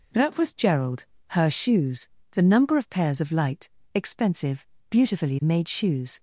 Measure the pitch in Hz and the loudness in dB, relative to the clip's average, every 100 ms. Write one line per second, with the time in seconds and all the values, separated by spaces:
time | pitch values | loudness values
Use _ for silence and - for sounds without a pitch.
0 | _ 220 294 - 330 - 202 147 127 123 | _ 0 0 0 -2 0 0 2 -2 -6
1 | - - _ 175 160 - 247 220 135 127 | -12 -20 _ 0 2 0 0 2 0 -4
2 | - - _ - 180 214 277 302 - 185 | -10 -14 _ 2 4 4 4 0 -2 -2
3 | 160 139 151 160 143 147 - - - 202 | -2 -2 -2 -2 -2 -4 -14 -20 -8 -6
4 | - - 214 170 143 135 _ - _ 226 | -6 -2 -2 -2 -4 -6 _ -20 _ 0
5 | 254 190 147 135 151 170 165 - 202 135 | 0 0 -2 -2 0 0 -2 -2 -2 -2
6 | 127 - | -6 -10